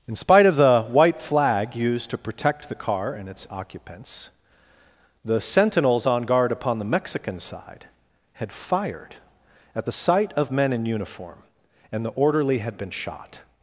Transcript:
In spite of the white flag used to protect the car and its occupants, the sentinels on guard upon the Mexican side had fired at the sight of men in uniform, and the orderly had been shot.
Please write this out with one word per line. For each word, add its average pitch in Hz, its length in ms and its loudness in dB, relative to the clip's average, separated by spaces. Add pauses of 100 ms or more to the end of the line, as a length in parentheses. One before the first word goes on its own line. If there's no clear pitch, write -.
In 110 80 -6
spite 196 300 8
of 185 100 6
the 127 280 6
white 147 380 4
flag 123 540 0
used 120 340 -2
to - 80 -4
protect - 500 -4
the 110 80 -8
car 104 380 -4
and 98 160 -12
its - 200 -14
occupants, - 800 -14 (960)
the 110 160 0
sentinels 143 680 2
on 120 180 2
guard 123 280 2
upon 117 280 -4
the 104 60 -6
Mexican 107 540 -6
side - 460 -16 (480)
had 104 180 -10
fired 175 680 -6 (580)
at - 120 -4
the 120 60 -2
sight 196 420 0
of 143 180 -2
men 135 220 0
in 113 120 -2
uniform, 101 580 -6 (480)
and 113 140 -6
the 113 60 -4
orderly 139 480 2
had 107 180 -6
been 92 140 -10
shot. - 500 -12 (220)